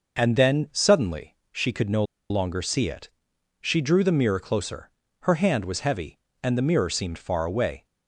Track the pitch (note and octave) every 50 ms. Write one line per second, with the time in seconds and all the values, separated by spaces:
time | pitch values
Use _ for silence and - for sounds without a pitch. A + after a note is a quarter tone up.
0 | _ _ _ - A#2+ A#2+ A#2 B2+ C3 C3 C#3 D3 D3 - _ - - - G#3 F3
1 | A#2 F2+ D#2+ D2 - - _ _ _ _ _ - - B2+ A2 - A#2+ G2 G#2 G#2+
2 | G#2+ - _ _ _ _ G2+ G2+ F#2 F#2 E2+ F#2 F2+ - - C#3 A#2 E2 C#2 -
3 | - - _ _ _ _ _ _ _ _ _ _ - - - E3+ C3+ B2+ E3+ F#3+
4 | F#3+ F#3+ E3+ C#3+ B2+ G#2+ F#2+ F#2 - - A#2 G#2 - - - - - _ _ _
5 | _ _ _ _ - - F3 D3 G3 G3 D3+ A2 F2+ F2+ F#2 - - C#3+ C3+ F#2+
6 | D#2+ C#2 _ _ _ _ _ _ - B2+ B2 B2 B2+ D3+ F3 C#3 F#2+ E2+ - -
7 | G2 F2 E2 - - - F#2 E2 E2 E2+ F#2+ A#2+ A2+ E2+ C#2+ - _ _ _ _
8 | _